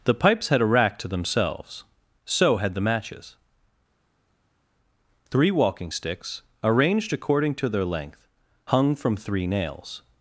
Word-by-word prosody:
The 125 Hz, -, +4 dB
pipes 220 Hz, +5 st, +3 dB
had 135 Hz, -5 st, +3 dB
a -, -, +4 dB
rack 110 Hz, -3 st, +4 dB
to 120 Hz, -, -7 dB
themselves; 90 Hz, -5 st, -3 dB, 0.4 s
so -, -, +3 dB
had 100 Hz, -2 st, -3 dB
the 95 Hz, -, -5 dB
matches. 115 Hz, +1 st, -3 dB, 1.9 s
Three 145 Hz, +8 st, +4 dB
walking 95 Hz, -, 0 dB
sticks, -, -, -7 dB, 0.2 s
arranged 155 Hz, -, +2 dB
according 145 Hz, 0 st, 0 dB
to 135 Hz, -3 st, -2 dB
their 100 Hz, -3 st, -1 dB
length, 80 Hz, -4 st, -8 dB, 0.4 s
hung 135 Hz, +3 st, +3 dB
from 125 Hz, -6 st, -1 dB
three 100 Hz, -3 st, -4 dB
nails. 90 Hz, -7 st, -5 dB
115 Hz, 135 wpm, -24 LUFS, 95-140 Hz, 1.9 s, The